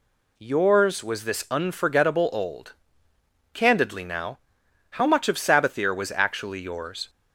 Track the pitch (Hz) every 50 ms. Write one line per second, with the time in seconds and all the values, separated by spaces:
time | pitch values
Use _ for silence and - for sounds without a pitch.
0 | _ _ _ _ _ _ _ _ 110 117 135 156 180 196 202 202 202 196 180 -
1 | - 110 113 107 107 110 107 - - - 127 143 170 185 170 - - 165 139 143
2 | 151 160 147 170 170 - - 110 95 87 73 60 - - - _ _ _ _ _
3 | _ _ _ _ _ _ _ _ _ _ _ - 226 240 240 180 131 104 95 98
4 | 90 87 85 85 85 101 131 _ _ _ _ _ _ _ _ _ _ _ - -
5 | 247 302 311 294 - - 185 - - - 156 147 143 139 - - 101 98 95 92
6 | 98 92 - 95 98 98 - - - 101 95 92 90 92 87 85 82 82 98 -
7 | - - _ _ _ _